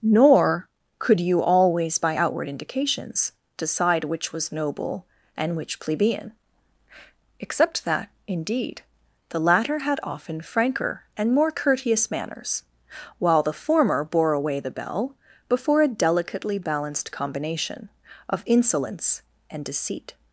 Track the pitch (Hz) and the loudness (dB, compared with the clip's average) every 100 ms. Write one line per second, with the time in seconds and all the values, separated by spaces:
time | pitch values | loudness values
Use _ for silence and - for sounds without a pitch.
0 | 220 214 285 220 160 165 - _ _ _ | 6 8 8 8 6 0 -4 _ _ _
1 | - 185 175 180 - 185 185 170 165 - | 2 2 4 2 4 4 4 2 0 0
2 | 160 160 165 - 143 143 - 262 285 - | 0 0 -2 -2 -8 -8 -8 -4 -4 -4
3 | - - - _ _ - 156 - 175 165 | -4 -4 -4 _ _ -8 -4 0 2 2
4 | 151 160 - 165 - 156 151 147 - 185 | 0 -6 -6 -6 -6 -4 -4 -4 -6 -6
5 | - _ _ - 165 165 - - - 156 | -10 _ _ -6 -4 -2 -6 -8 -4 0
6 | 214 - - _ _ _ _ _ _ - | 0 0 -10 _ _ _ _ _ _ -20
7 | - _ _ _ 190 - 339 - - 160 | -20 _ _ _ -8 0 0 0 -4 -4
8 | - _ - 175 160 247 233 - _ _ | -4 _ -6 -6 -2 -4 -4 -10 _ _
9 | _ _ _ 165 165 180 233 294 277 285 | _ _ _ 0 4 4 2 -2 -2 -2
10 | 175 143 - 156 160 233 247 262 - - | -4 -10 -8 -10 -4 0 0 -2 -6 -6
11 | _ - 220 262 311 - - 262 247 220 | _ -4 0 2 2 0 0 0 2 0
12 | - 147 - - - - _ _ _ - | 0 -4 -6 -10 -6 -8 _ _ _ -20
13 | - _ 175 160 151 - - 330 233 135 | -20 _ 2 4 2 -4 2 4 4 2
14 | 156 170 160 147 147 139 131 120 117 180 | 0 2 2 0 -2 -4 -6 -8 -6 -4
15 | 269 - _ _ _ 247 - 294 302 220 | -4 -8 _ _ _ -2 2 4 2 2
16 | 165 175 170 190 208 202 170 147 147 147 | 2 2 -2 -6 -4 -4 -2 -4 -4 -6
17 | - - 143 139 151 165 - - - _ | -8 -6 -6 -4 -4 -6 -6 -10 -14 _
18 | - - - - - 240 240 151 117 170 | -20 -20 -6 -6 2 4 4 0 -4 -4
19 | - - _ _ _ 139 143 143 - - | -4 -4 _ _ _ -10 -8 -6 -4 -6
20 | - - _ | -10 -20 _